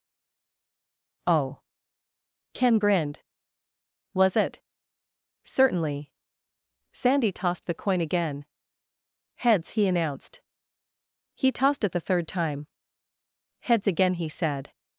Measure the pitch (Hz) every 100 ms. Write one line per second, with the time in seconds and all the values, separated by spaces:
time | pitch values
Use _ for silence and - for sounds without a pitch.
0 | _ _ _ _ _ _ _ _ _ _
1 | _ _ - 160 135 131 _ _ _ _
2 | _ _ _ _ _ - 247 220 208 190
3 | 147 147 _ _ _ _ _ _ _ _
4 | _ 185 190 220 165 - _ _ _ _
5 | _ _ _ _ - - 262 175 156 143
6 | 147 _ _ _ _ _ _ _ _ -
7 | 247 277 226 - 185 175 - 165 - 185
8 | 160 175 165 143 - _ _ _ _ _
9 | _ _ _ _ 240 202 - - 196 180
10 | 160 139 - - _ _ _ _ _ _
11 | _ _ _ _ 262 - 269 285 190 175
12 | - 180 165 185 165 143 147 _ _ _
13 | _ _ _ _ _ _ - 226 196 170
14 | 185 175 160 - 160 143 139 _ _